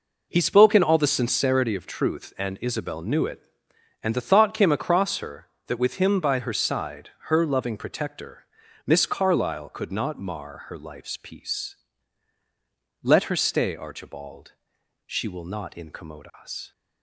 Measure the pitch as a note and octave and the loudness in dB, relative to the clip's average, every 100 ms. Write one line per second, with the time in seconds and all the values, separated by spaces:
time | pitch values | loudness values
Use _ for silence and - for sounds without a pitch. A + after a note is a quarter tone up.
0 | _ _ _ F3 - G3+ G#3 G#3 D3+ D#3+ | _ _ _ 0 6 8 10 8 6 4
1 | D3 - A#2 - C3 C3 A#2+ F#2+ - - | 2 2 0 2 2 2 2 -2 -6 -2
2 | B2 D2 - - G2 F#2+ B2 A#2 F2+ D#2+ | 0 0 -10 -6 -4 -2 -4 -4 -4 -6
3 | F2+ D3+ G2 C#2 _ _ _ _ _ _ | -2 0 -2 -4 _ _ _ _ _ _
4 | A2 A2+ - G3+ G#3 - F#3 D3 - F3 | -4 -2 4 6 6 4 4 4 2 2
5 | G3 - D#2 C#2+ - _ - A#2+ B2+ - | 2 -4 -8 -12 -18 _ -8 0 0 2
6 | F#3+ G3 C#3+ C3 A2+ G#2+ - C3 D2+ D2 | 0 2 0 -2 -2 -4 -2 -2 -4 -10
7 | - _ - D#3+ D#3+ C3+ B2 A2 - - | -18 _ 0 0 2 0 0 -6 -8 -6
8 | D3 - C#2 - _ _ - - - F3 | -8 -8 -14 -16 _ _ -20 -12 2 2
9 | - - F#3+ D#3 F2 D2+ D2 - F#2 G2 | 2 0 2 4 2 -2 -8 -8 -6 -2
10 | C3 D3 G2 D#2+ C#2+ C#2+ - E2 D2+ D2 | -4 -4 -6 -6 -10 -14 -12 -12 -12 -14
11 | - - - E2 - - - - _ _ | -12 -14 -14 -14 -8 -8 -8 -16 _ _
12 | _ _ _ _ _ _ _ _ _ _ | _ _ _ _ _ _ _ _ _ _
13 | A#2+ D#3+ - F3 - - A2 E2 D#2 - | 2 2 2 -4 -2 0 -2 -4 -10 -12
14 | C#2 C#2+ C#2+ C#2 C#2+ _ _ _ _ _ | -14 -12 -12 -14 -20 _ _ _ _ _
15 | _ - G#2+ F2+ E2+ G#2+ F#2+ - D#2+ - | _ -6 -6 -6 -6 -6 -8 -10 -14 -12
16 | D#2+ D2+ - - - - - _ _ _ | -12 -14 -16 -20 -14 -14 -14 _ _ _